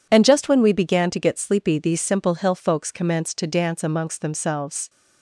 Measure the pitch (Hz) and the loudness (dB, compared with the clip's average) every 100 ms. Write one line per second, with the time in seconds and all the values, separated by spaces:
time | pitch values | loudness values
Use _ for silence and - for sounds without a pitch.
0 | _ 220 220 285 - 269 214 202 170 180 | _ 4 6 4 4 4 4 2 0 0
1 | 175 175 170 - - 202 170 151 165 165 | 0 0 -2 -2 -2 -2 0 0 0 -2
2 | - 196 185 170 190 185 - 156 - - | -2 -2 -2 0 -2 -2 -2 -2 -4 -4
3 | 175 165 165 - 165 175 170 165 160 160 | -2 -2 -4 -6 -4 -2 -2 -4 -4 -4
4 | 160 - 151 156 165 151 143 - - _ | -4 -6 -6 -4 -4 -4 -6 -8 -12 _
5 | _ _ | _ _